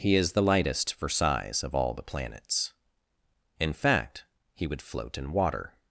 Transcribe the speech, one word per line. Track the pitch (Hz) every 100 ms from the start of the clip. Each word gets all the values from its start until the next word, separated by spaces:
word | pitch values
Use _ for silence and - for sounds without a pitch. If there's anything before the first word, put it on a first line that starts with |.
He | 101
is | 95 87
the | -
lightest | 98 98 71 65 -
for | - 73
size | - 80 64 50 -
of | 67
all | 67 64
the | 57
planets. | - 73 60 55 _ - - _ _ _ _ _ _ _ _ _
In | 80
fact, | 73 143 110 55 - - _ _
he | _
would | 76 73
float | - 65 60
in | - 69
water. | 90 90 60 50 _ _